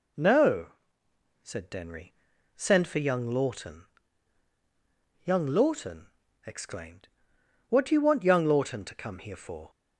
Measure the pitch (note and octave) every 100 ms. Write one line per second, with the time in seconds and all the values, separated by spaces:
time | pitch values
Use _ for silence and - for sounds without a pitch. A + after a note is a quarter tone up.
0 | _ - E3+ C#4 B3+ F#2+ D#2+ _ _ _
1 | _ _ _ _ - A2 F2+ F#2+ E2+ E2
2 | E2 _ _ _ _ _ - F#3+ F3 D3+
3 | C#3+ B2 A#2 B2 C3+ - - D#2 _ _
4 | _ _ _ _ _ _ _ _ _ _
5 | _ _ - F#3 C#3+ D#3 D4 D4+ - E2
6 | - _ _ _ - - - F#2 E2 F2+
7 | _ _ _ _ _ _ _ B3 C4+ D4+
8 | D4 D4 F3+ F3+ D#3 D3 C3 A2 F#2 -
9 | A2+ F2+ G#2 F2+ - D#2+ D#2+ _ _